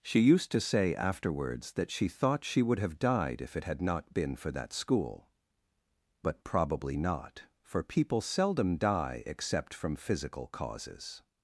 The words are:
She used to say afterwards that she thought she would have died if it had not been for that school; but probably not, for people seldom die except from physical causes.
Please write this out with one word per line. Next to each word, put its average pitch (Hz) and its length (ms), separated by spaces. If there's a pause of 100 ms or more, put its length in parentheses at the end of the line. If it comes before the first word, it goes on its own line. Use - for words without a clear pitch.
She - 160
used 143 320
to 113 100
say 95 340
afterwards 71 760
that - 180
she - 160
thought 135 360
she - 200
would 117 160
have 85 200
died 95 400
if 62 160
it 78 100
had 76 160
not 87 340
been 69 200
for - 160
that 67 220
school; 67 560 (960)
but 80 200
probably 71 540
not, 80 480 (180)
for - 220
people 120 380
seldom 139 560
die 76 480
except - 480
from 78 240
physical 71 500
causes. - 760 (220)